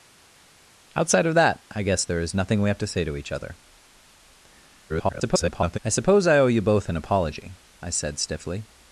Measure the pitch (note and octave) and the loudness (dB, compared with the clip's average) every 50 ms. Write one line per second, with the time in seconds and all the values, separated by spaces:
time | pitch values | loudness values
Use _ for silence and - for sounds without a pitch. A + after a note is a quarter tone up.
0 | _ - - _ _ _ _ _ _ _ _ _ _ _ _ _ - - - - | _ -20 -20 _ _ _ _ _ _ _ _ _ _ _ _ _ -20 -6 -4 -2
1 | E3+ E3 - F#3 E3+ E3 D#3+ E3 D#3+ B2 - - - _ - G#2+ G2+ G2 F#2 - | 0 2 2 2 2 4 4 4 4 4 2 -2 -8 _ -6 -2 0 0 0 0
2 | - - F2+ E2+ E2+ E2 - F#2+ F#2 - A2+ G2+ G2+ G2+ G2+ - G#2+ G2+ - G2 | 0 -2 -2 -2 -2 -2 -2 -2 0 0 2 2 2 0 0 -2 -4 -4 -2 -2
3 | E2 D2+ C#2+ D2 C#2+ - D2+ C#2 - - - - _ _ - - _ _ _ - | -2 -2 -4 -8 -8 -8 -8 -8 -8 -12 -14 -18 _ _ -20 -20 _ _ _ -20
4 | - - - _ _ - - _ _ - - - - - - - - - D#2 D#2+ | -20 -20 -20 _ _ -20 -20 _ _ -20 -20 -20 -20 -20 -20 -20 -10 -6 -6 -2
5 | - G2 - - - A#2 - - - F2 - - F2+ E2+ - - - A2 - - | -2 -2 -2 -2 -2 0 0 0 0 -2 -2 -2 -2 -2 -2 -4 -4 -2 -2 0
6 | A2+ F#3 G3 G#3 F#3 F3 D3+ C#3+ C3+ B2+ A#2+ A2+ F#2 G#2+ G#2+ G2+ - - E2+ E2 | 2 4 4 4 4 4 4 4 4 4 2 2 2 4 2 2 2 -2 -6 -6
7 | - - G2+ G2 E2+ D2+ D2 - - F2+ F2+ - - - _ _ - F2 E2+ - | -2 0 0 0 0 -2 -6 -8 -16 -16 -20 -20 -20 -20 _ _ -10 -6 -6 -4
8 | - D2+ D2 - - - D#2 D#2 - - F2 G#2 A2 - - - - - | -4 -6 -6 -6 -6 -6 -6 -8 -6 -8 -8 -8 -10 -14 -20 -20 -20 -20